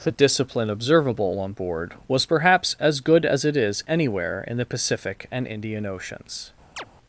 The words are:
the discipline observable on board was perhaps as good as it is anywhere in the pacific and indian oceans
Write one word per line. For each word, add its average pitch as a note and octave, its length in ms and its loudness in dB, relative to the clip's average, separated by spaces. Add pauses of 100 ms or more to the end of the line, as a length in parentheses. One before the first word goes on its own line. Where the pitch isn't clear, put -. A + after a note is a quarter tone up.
the - 80 0
discipline B2+ 600 2
observable A#2 680 2
on G2 120 -4
board F2 400 -4 (160)
was C3 180 2
perhaps F3 560 4
as D3 220 2
good D#3+ 240 4
as C#3+ 180 0
it D3 140 0
is G#2 320 0
anywhere G2 580 -2
in A#2+ 100 -6
the A#2+ 80 -2
pacific - 640 -4
and B2+ 160 -4
indian G#2+ 400 -6
oceans - 680 -10 (580)